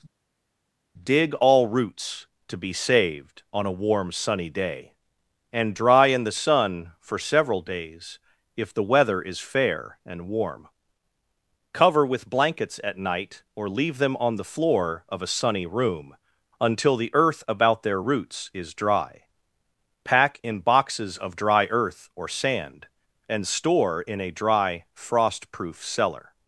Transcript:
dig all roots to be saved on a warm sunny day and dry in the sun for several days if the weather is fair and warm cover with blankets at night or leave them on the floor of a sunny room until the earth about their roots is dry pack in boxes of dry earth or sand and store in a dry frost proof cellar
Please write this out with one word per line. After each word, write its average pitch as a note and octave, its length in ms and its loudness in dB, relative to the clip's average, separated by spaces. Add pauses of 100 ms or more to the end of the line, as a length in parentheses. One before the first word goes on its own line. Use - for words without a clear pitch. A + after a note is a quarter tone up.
(1040)
dig D3 320 2
all B2+ 320 6
roots - 600 -6 (200)
to G2+ 100 -10
be F#2 160 -8
saved E2+ 720 0 (100)
on G2+ 120 -2
a F#2+ 60 -2
warm F#2+ 400 -2
sunny F2+ 380 -4
day D#2 440 -6 (580)
and A2 240 -2
dry B2+ 320 6
in B2+ 160 0
the G#2+ 80 -2
sun F#2+ 680 0
for - 200 -8
several C3+ 420 0
days E2+ 580 -12 (360)
if A2 180 -6
the A2 100 -2
weather A2 380 2
is F2+ 180 -10
fair G2+ 680 -2
and F2 220 -12
warm F#2+ 400 -6 (1040)
cover D3+ 320 6
with B2+ 240 -4
blankets C3 540 -2
at F#2+ 140 -6
night F#2+ 460 -4 (120)
or G#2 140 -4
leave C3 300 -4
them C3+ 180 0
on A#2+ 180 0
the G2 80 -6
floor F#2+ 640 -2
of F#2 140 -6
a F2+ 60 -6
sunny G2+ 400 -2
room F2 480 -4 (440)
until A#2+ 360 2
the A2+ 180 -4
earth D#3 340 2
about A2+ 360 2
their G2 180 -2
roots A2+ 540 -4
is E2+ 200 -10
dry G2 500 -2 (800)
pack C3+ 400 2
in A2 160 -6
boxes A#2 580 2
of F#2 180 -10
dry G#2 360 4
earth A2 440 -4
or E2+ 120 -10
sand D#2 600 -6 (400)
and G#2 200 -4
store G#2+ 560 0
in G2+ 180 -8
a F#2 120 -6
dry G2 600 0
frost - 580 -2
proof E2+ 340 -10
cellar F2+ 500 -4 (140)